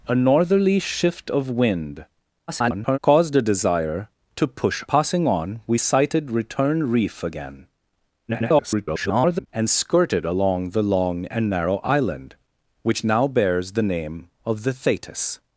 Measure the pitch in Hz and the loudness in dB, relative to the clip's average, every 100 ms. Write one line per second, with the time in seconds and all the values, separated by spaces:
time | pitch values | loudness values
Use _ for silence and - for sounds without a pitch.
0 | - 123 127 147 175 196 190 196 - - | 0 2 4 4 4 4 4 2 0 0
1 | 175 - - 139 131 120 120 90 76 71 | 0 0 -2 -2 0 2 2 2 -4 -10
2 | 73 _ _ _ - - 120 98 113 135 | -16 _ _ _ -14 -2 -2 0 -2 2
3 | - 147 165 139 110 98 98 85 80 82 | 6 4 4 2 2 2 2 2 0 -4
4 | 107 _ _ - 143 - 104 - - 143 | -8 _ _ -4 -4 0 -2 -2 0 0
5 | 151 180 156 90 82 113 - 117 - 135 | 2 0 2 0 -2 -8 -2 0 2 2
6 | 147 165 143 117 113 - 139 160 139 120 | 2 0 0 -4 -2 -2 0 0 0 0
7 | 98 - 87 78 69 69 - _ _ _ | 0 -4 -8 -8 -12 -14 -20 _ _ _
8 | _ _ - 113 117 151 - 107 101 80 | _ _ -8 -4 0 0 0 -4 -2 -4
9 | - 104 160 170 - 113 113 - - 170 | 0 2 2 0 -6 -4 -2 -2 0 0
10 | 175 92 82 92 98 90 90 107 104 95 | 2 0 -2 0 0 0 -2 -2 0 2
11 | 90 87 90 113 107 92 85 98 127 143 | 0 -2 -6 -4 -2 0 0 -2 0 0
12 | 113 69 67 - _ _ _ _ 117 113 | 0 -4 -12 -20 _ _ _ _ -2 0
13 | 110 110 139 123 98 90 90 101 107 85 | 0 2 2 2 2 0 -2 -2 0 -2
14 | 78 82 82 _ 113 110 120 127 - 101 | -4 -10 -16 _ -6 -4 -4 -2 -2 -2
15 | - - - - _ | -6 -10 -10 -10 _